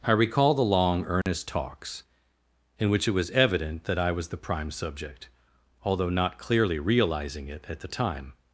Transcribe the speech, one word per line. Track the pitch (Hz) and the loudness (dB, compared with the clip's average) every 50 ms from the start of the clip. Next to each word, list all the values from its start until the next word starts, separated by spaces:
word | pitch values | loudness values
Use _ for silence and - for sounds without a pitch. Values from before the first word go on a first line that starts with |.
| - | 2
I | - 110 | 2 4
recall | 107 113 110 - 139 139 143 151 | 4 4 2 4 2 4 4 4
the | 131 123 | 2 2
long, | 104 98 92 92 90 87 90 85 | 4 4 4 4 4 2 0 0
earnest | - 87 92 - 95 87 - - | 0 -2 0 0 0 -2 -2 -6
talks, | - - 80 67 67 - _ - - - - _ _ _ _ _ _ _ _ _ _ _ _ _ _ _ | -4 -4 -4 -4 -4 -10 _ -14 -14 -14 -14 _ _ _ _ _ _ _ _ _ _ _ _ _ _ _
in | _ 110 101 | _ 2 2
which | 104 101 - | 2 2 2
it | 120 | 2
was | 101 92 85 82 | 2 2 0 2
evident | 90 131 131 117 92 85 80 78 80 80 - | 4 4 4 4 4 0 -2 -4 -6 -6 -4
that | - 92 | -4 -2
I | 87 87 87 | 0 0 0
was | 87 87 85 - | 0 -2 -4 -6
the | - | -8
prime | 85 - - 90 80 78 78 | -10 -4 -4 -4 -4 -4 -6
subject, | - - 90 80 71 71 73 73 71 - - - _ _ _ _ _ _ _ _ _ _ | -6 -6 -8 -8 -8 -8 -12 -12 -12 -16 -20 -20 _ _ _ _ _ _ _ _ _ _
although | - 104 95 90 92 87 | -2 0 0 2 2 0
not | 90 92 90 87 - | 2 0 0 0 -2
clearly | - - - 117 113 110 92 82 76 | -8 -2 0 2 2 2 2 0 -2
realizing | 73 95 117 120 110 85 80 76 73 71 69 73 69 | 0 2 2 4 4 2 0 -4 -4 -6 -8 -8 -10
it | 71 73 - - | -10 -12 -12 -10
at | - 80 - | -12 -10 -10
the | - | -10
time. | - - - 123 101 76 71 69 64 - _ _ _ | -10 -4 -4 -2 -2 -2 -6 -10 -14 -18 _ _ _